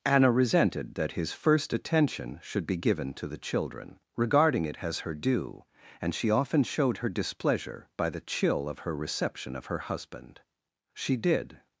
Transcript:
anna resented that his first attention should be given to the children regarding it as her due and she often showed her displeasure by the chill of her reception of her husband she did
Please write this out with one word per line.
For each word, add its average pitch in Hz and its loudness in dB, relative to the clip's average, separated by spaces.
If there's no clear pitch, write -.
anna 135 6
resented 117 2
that 76 -2
his 82 -2
first - 2
attention 117 0
should 92 -4
be 90 0
given 78 0
to - -8
the 73 -6
children - -6
regarding 120 4
it 76 -6
as 82 -4
her 82 -4
due 76 -2
and 90 -2
she 107 0
often 131 2
showed 127 0
her 120 -2
displeasure - -2
by 82 2
the 80 -6
chill 85 0
of 73 -6
her 82 -4
reception 76 -4
of 65 -8
her 82 -2
husband - -8
she - -2
did 127 -2